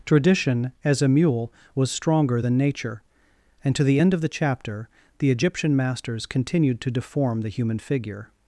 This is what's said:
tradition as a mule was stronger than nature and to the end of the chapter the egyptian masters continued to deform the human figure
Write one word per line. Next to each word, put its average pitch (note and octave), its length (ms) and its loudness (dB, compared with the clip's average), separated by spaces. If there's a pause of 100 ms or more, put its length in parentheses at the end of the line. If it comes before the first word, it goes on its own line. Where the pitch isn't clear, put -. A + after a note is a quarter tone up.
tradition C#3 640 2 (120)
as D3 180 2
a C#3+ 60 4
mule C3 440 2 (240)
was C3+ 160 0
stronger D3 500 0
than A#2+ 180 0
nature C3 460 -2 (600)
and C3+ 120 0
to D3+ 80 2
the C3+ 160 4
end F3+ 160 4
of E3+ 60 -4
the D#3+ 80 -2
chapter A#2 600 -4 (300)
the C#3 120 2
egyptian D3+ 460 0
masters B2+ 500 -4
continued C3+ 540 0
to C3+ 100 -4
deform A#2+ 520 -2
the A2 60 -6
human A2+ 300 -4
figure G#2 520 -8 (180)